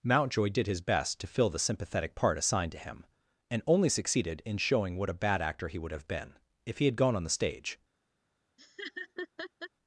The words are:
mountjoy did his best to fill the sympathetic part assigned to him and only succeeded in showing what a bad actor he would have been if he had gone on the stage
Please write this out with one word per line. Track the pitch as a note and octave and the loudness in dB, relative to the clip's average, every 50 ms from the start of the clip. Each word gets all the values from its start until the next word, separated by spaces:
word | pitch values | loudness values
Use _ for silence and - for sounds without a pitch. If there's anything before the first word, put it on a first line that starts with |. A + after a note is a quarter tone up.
| - | 4
mountjoy | A#2+ B2 D3 D3 B2 - A2+ G#2 G#2 | 6 6 6 4 4 2 2 2 4
did | G2+ B2+ G#2+ | 2 2 0
his | G2 F#2+ F2 | 0 -2 -2
best | F2 - G#2 D#2 C2+ - - _ | 2 2 2 2 2 0 -6 _
to | - | -10
fill | - - - A#2+ G2+ | -4 2 2 2 2
the | D#2 E2 | 2 0
sympathetic | - - A2+ - G#2 - - F#2+ E2 D#2+ _ | -2 -2 -2 -4 -6 -4 -2 -2 -2 -2 _
part | - - G#2 D#2 D2+ | 2 2 2 2 2
assigned | - - B2 F#2+ F2 E2 | 0 0 2 0 0 -2
to | - D#2 | -6 -10
him | - - - - - _ _ _ _ _ _ _ _ _ | -12 -12 -14 -14 -18 _ _ _ _ _ _ _ _ _
and | A#2+ A2+ - | -6 -4 2
only | - E3 F#3+ G3 D3 | 4 4 4 4 2
succeeded | - - G2 - - B2 F#2 E2 E2 D#2 - | 2 0 -2 0 0 0 0 0 -4 -6 -6
in | A2 G#2 | -6 -4
showing | G2 - - C3+ A#2 G2+ F#2 F2 | -2 0 2 2 2 2 0 -2
what | F#2 G2 F#2 | -4 -4 -4
a | F2 E2+ | -4 -2
bad | G#2+ G#2 G2+ F#2 E2 | 0 0 2 2 0
actor | D#2 D#2 - F#2 | -4 -4 -4 -8
he | E2 F2+ | -8 -6
would | F2 D#2+ D#2+ | -6 -6 -6
have | D#2 D2+ D2+ | -8 -10 -6
been | - F2+ D#2+ - - - _ _ _ _ _ _ | -6 -6 -6 -6 -10 -18 _ _ _ _ _ _
if | A#2 A2+ - | -10 -4 2
he | C#3+ | 2
had | C#3 A#2+ | 2 4
gone | A2 C3 B2+ A#2 | 4 4 4 4
on | F#2+ E2+ | 2 0
the | D#2 | -2
stage | - - - D#2+ B1 - - - - _ _ _ _ _ _ _ _ _ _ _ _ _ _ _ _ _ - _ _ - G4+ D4+ _ F4+ - _ _ - F4+ _ _ - E4+ F#4 _ _ E4+ F4+ _ _ _ | -2 0 0 -2 -2 -4 -10 -10 -10 _ _ _ _ _ _ _ _ _ _ _ _ _ _ _ _ _ -20 _ _ -14 -14 -12 _ -12 -14 _ _ -10 -10 _ _ -12 -12 -12 _ _ -14 -14 _ _ _